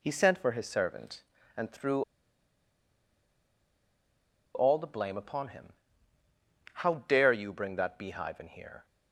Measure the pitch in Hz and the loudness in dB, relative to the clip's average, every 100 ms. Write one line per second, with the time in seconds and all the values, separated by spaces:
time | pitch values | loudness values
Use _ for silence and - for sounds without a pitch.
0 | 151 - 196 185 127 117 101 110 90 55 | -4 4 4 4 0 -2 -2 0 0 -2
1 | 55 - _ _ _ - 110 - 139 139 | -16 -18 _ _ _ -8 -8 -4 -2 -2
2 | - _ _ _ _ _ _ _ _ _ | -4 _ _ _ _ _ _ _ _ _
3 | _ _ _ _ _ _ _ _ _ _ | _ _ _ _ _ _ _ _ _ _
4 | _ _ _ _ _ - 131 156 156 110 | _ _ _ _ _ 2 4 4 -2 -6
5 | 98 98 101 143 135 - - _ _ _ | -4 -6 -8 -8 -8 -14 -20 _ _ _
6 | _ _ _ _ _ _ - - 180 156 | _ _ _ _ _ _ -20 -2 -2 -2
7 | - 135 135 113 101 95 98 92 90 - | 4 6 6 4 -4 -6 -4 -2 -4 -4
8 | 98 85 80 82 82 - - - _ _ | -10 -8 -8 -10 -16 -16 -18 -18 _ _
9 | _ | _